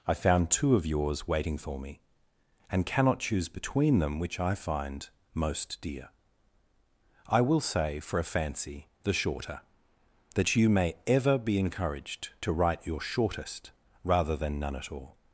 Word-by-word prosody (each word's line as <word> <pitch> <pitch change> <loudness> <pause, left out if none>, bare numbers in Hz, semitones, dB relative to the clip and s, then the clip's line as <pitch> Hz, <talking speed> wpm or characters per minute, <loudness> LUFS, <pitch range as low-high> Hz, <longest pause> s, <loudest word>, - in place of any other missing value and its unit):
I - - +4
found 90 -2 +4
two 130 +9 +6
of 95 -8 +1
yours 75 -2 -2
waiting 75 -1 -1
for 70 -2 -8
me, 70 +2 -12 0.7
and 90 -1 +1
cannot 130 +6 +3
choose 90 -6 -1
between 140 - +2
them 75 -1 -1
which 85 +1 -4
I 90 +2 0
find 70 -6 -5 0.2
most 80 -2 -3
dear. 65 -3 -9 1.2
I - - +5
will 155 +5 +4
say, 75 - -1
for 85 +2 -4
a 85 - +1
fancy, 75 -3 -4 0.2
the - - +1
shorter, - - -2 0.7
that - - +3
you 110 -1 +6
may 90 -6 +3
ever 135 +2 +5
be 110 -4 0
encouraged 85 -6 -4
to - - -1
write 85 -1 +1
your - - -5
shortest - - -3 0.3
rather 90 -3 +2
than 75 -1 -4
none 70 -2 -4
at - - -9
all. - - -13
85 Hz, 160 wpm, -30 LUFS, 75-100 Hz, 1.2 s, two